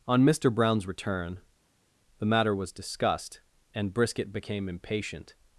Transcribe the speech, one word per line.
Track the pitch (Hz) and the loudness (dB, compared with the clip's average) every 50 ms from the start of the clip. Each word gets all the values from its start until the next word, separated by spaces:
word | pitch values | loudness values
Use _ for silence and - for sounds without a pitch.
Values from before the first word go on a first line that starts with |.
| _ | _
On | - 123 123 131 | 2 4 6 6
Mister | 147 156 - - 131 | 6 4 4 2 2
Brown's | 104 107 113 113 110 107 92 | 4 4 2 4 2 0 -2
return, | 92 92 - - 107 98 92 87 85 90 92 _ _ _ _ _ _ _ _ _ _ _ _ _ _ _ _ | -4 -10 -6 -4 -4 -2 -2 -4 -6 -8 -10 _ _ _ _ _ _ _ _ _ _ _ _ _ _ _ _
the | 104 | 0
matter | 107 110 113 110 110 101 | 2 4 4 4 2 0
was | 95 95 87 | 0 -2 -6
discussed, | - - 98 - - - 127 104 82 78 - - - - _ _ _ _ _ _ _ | -8 -12 -12 -12 -4 0 0 0 0 0 -6 -14 -18 -20 _ _ _ _ _ _ _
and | 110 101 98 95 | -4 -4 -2 2
Brisket | 120 117 110 - - 104 101 | 2 2 2 0 -4 -6 -6
became | 98 104 - - 104 101 98 92 | -6 -10 -6 -6 -6 -6 -4 -6
impatient. | 90 85 - - 107 107 101 - - 78 - - - _ _ _ _ | -8 -10 -6 -4 -4 -4 -4 -6 -10 -12 -16 -18 -20 _ _ _ _